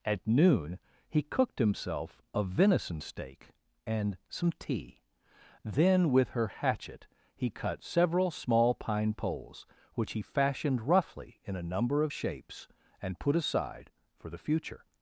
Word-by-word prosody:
At 105 Hz, -3 st, -1 dB
noon 110 Hz, -, +4 dB, 0.3 s
he 155 Hz, -, +2 dB
cooked 250 Hz, -, 0 dB
himself 105 Hz, -5 st, -1 dB
a 105 Hz, -, +1 dB
venison 95 Hz, -, +3 dB
steak 65 Hz, -2 st, -11 dB, 0.3 s
and 105 Hz, -3 st, -2 dB
some 170 Hz, -1 st, 0 dB
tea. -, -, -7 dB, 0.6 s
Then 170 Hz, -, +4 dB
with 130 Hz, 0 st, +5 dB
her 115 Hz, -3 st, 0 dB
hatchet -, -, -3 dB, 0.3 s
he -, -, -2 dB
cut -, -, -5 dB
several 175 Hz, +1 st, +2 dB
small 120 Hz, -2 st, +3 dB
pine 105 Hz, -1 st, -1 dB
poles, -, -, -6 dB, 0.3 s
which 115 Hz, -, -2 dB
he 110 Hz, -, -3 dB
fashioned 140 Hz, 0 st, 0 dB
roughly 160 Hz, -, +1 dB
in 100 Hz, -4 st, -6 dB
a 90 Hz, -, -6 dB
number 120 Hz, -, +1 dB
of 150 Hz, -, -2 dB
shapes -, -, -7 dB, 0.3 s
and 95 Hz, -1 st, -6 dB
put 145 Hz, +2 st, +1 dB
aside 170 Hz, -, -1 dB, 0.3 s
for 85 Hz, -, -12 dB
the 85 Hz, -, -10 dB
future. 155 Hz, +1 st, -3 dB
120 Hz, 145 wpm, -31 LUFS, 105-155 Hz, 0.6 s, with